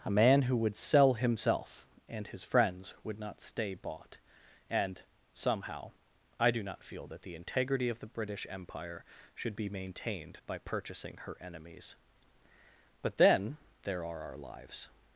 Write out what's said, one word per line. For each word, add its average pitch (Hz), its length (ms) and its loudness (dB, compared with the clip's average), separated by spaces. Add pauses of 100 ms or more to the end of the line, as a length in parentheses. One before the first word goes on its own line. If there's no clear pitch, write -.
"A 98 80 -2
man 127 320 8
who 127 140 2
would 110 180 2
sell 139 380 6
himself 117 720 0 (260)
and 110 180 -6
his - 160 -10
friends 95 600 2
would 107 160 -6
not 107 220 -10
stay 101 340 -4
bought; 85 420 -10 (520)
and, 98 320 0 (300)
somehow, 98 600 -2 (480)
I 120 120 6
do 117 120 -4
not 95 200 -8
feel 78 240 -10
that 80 160 -12
the 87 120 -10
integrity 127 520 -2
of 117 120 -4
the 110 80 -10
British 104 420 -6
Empire 87 560 -10 (300)
should 110 200 -6
be 104 140 -2
maintained 92 800 -6
by 92 100 -4
purchasing 92 680 -8
her 87 140 -8
enemies." 82 560 -10 (1040)
"But - 160 -4
then 147 400 6 (260)
there 90 200 -2
are 82 200 -6
our 71 140 -8
lives!" 62 520 -8 (260)